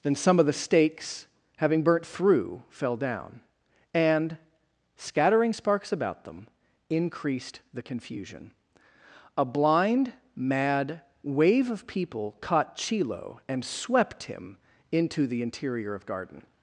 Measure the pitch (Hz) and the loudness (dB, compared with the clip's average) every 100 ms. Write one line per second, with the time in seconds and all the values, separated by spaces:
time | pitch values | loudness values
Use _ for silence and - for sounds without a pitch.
0 | 147 139 190 180 147 143 - 170 156 - | -2 2 4 6 4 2 4 4 4 0
1 | - - - _ _ - 156 160 156 170 | -14 -14 -16 _ _ -2 0 2 4 2
2 | 165 - 190 151 90 90 - - 131 117 | -2 0 4 4 2 -10 -18 -6 -4 -2
3 | 131 107 - 123 _ _ _ _ _ 165 | -4 -6 -10 -20 _ _ _ _ _ 2
4 | 160 156 160 160 _ _ _ _ _ _ | 2 2 0 -8 _ _ _ _ _ _
5 | - - 160 220 233 214 - 202 - 175 | -4 2 4 4 2 0 0 0 -2 -4
6 | 107 92 - 82 107 _ _ _ _ 160 | -4 -6 -14 -16 -18 _ _ _ _ -2
7 | 170 - 147 131 - - _ 123 - 123 | -2 -4 -4 -4 -8 -20 _ -14 -8 -10
8 | - 107 92 78 104 _ _ _ _ _ | -8 -12 -12 -16 -20 _ _ _ _ _
9 | - - - - 131 139 151 160 196 247 | -20 -20 -8 -2 0 2 4 4 4 2
10 | 247 - _ - 131 135 139 139 139 165 | 0 -4 _ -6 -2 0 2 0 -2 -8
11 | _ _ 143 139 165 247 247 208 - 196 | _ _ -4 4 6 4 2 -4 -6 -6
12 | 175 113 104 - - 165 135 - - 220 | -4 -6 -8 -8 0 0 0 -6 -4 -2
13 | 135 90 95 - - 131 120 - - 247 | -2 -4 -10 -16 -6 -6 -6 -10 0 0
14 | - - - 101 92 98 _ _ _ 165 | 0 -4 -14 -12 -14 -18 _ _ _ -2
15 | 165 - 135 120 120 - 139 120 104 101 | 0 -2 -2 -2 -6 -6 -6 -6 -6 -8
16 | - 95 90 71 _ _ | -8 -8 -8 -16 _ _